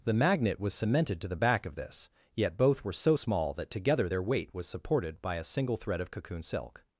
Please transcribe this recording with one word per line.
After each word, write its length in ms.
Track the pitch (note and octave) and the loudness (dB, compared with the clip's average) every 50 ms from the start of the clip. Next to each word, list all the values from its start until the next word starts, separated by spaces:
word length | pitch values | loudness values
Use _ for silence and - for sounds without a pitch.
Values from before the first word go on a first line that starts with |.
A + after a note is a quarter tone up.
| _ | _
The 100 | A#2 G#2+ | 2 2
magnet 460 | A2+ C3+ E3+ G3 D#3+ A#2+ G2+ - - | 4 4 4 4 4 2 2 2 0
was 140 | G2 G2+ - | 0 0 0
cemented 480 | - A2 G#2+ B2 D#3 D#3+ B2+ G2 E2 | 2 2 4 4 4 2 2 -2 -4
to 60 | - | -2
the 80 | F2+ F2 | -6 -2
back 320 | E2 G#2 A#2+ A#2+ G2+ - | 2 4 4 4 2 0
of 80 | D#2+ C#2+ | -6 -8
this, 340 | C#2+ - - - - - - _ _ _ _ _ | -8 -10 -6 -6 -8 -8 -8 _ _ _ _ _
yet 220 | - G#2 F2 E2 | 0 0 0 2
both 260 | G2+ B2+ C3+ C#3 - - | 4 4 4 4 2 -2
were 100 | G2+ F2+ | -6 -6
so 220 | - - D#3+ | 2 4 4
small 400 | D#3+ C#3+ - A#2+ G#2 F2 D#2+ D2 C#2+ | 4 4 2 0 0 0 0 -2 -4
that 140 | - D#2 _ | -6 -8 _
together 400 | - G#2+ F#2 C3+ D3+ C3+ G2+ | -6 -2 0 2 2 2 2
their 160 | E2+ F#2+ F#2 | 0 0 -2
weight 320 | F#2 G#2 C3+ G#2 D#2+ - - | 0 0 0 -2 -2 -4 -8
was 140 | F2+ F2 | -8 -6
supported 540 | - - F2+ - - D#3 C3+ F2+ D#2+ E2 - | -6 -8 -10 -2 0 0 0 0 -2 -8 -6
by 140 | - F#2 F2 | -6 -4 -4
a 80 | E2+ E2 | -2 -4
single 340 | - - C#3 C3+ B2 A#2 | -2 -2 -2 0 -2 -2
thread 240 | - - G#2+ F#2 E2+ | -4 -2 -4 -2 -2
of 80 | F2+ E2 | -4 -6
cocoon 320 | - G#2 - - F2+ E2 | -8 -12 -10 -8 -8 -8
silk. 420 | D#2+ - - F2 A#1+ A#1+ _ - _ _ _ | -6 -4 -4 -6 -6 -8 _ -20 _ _ _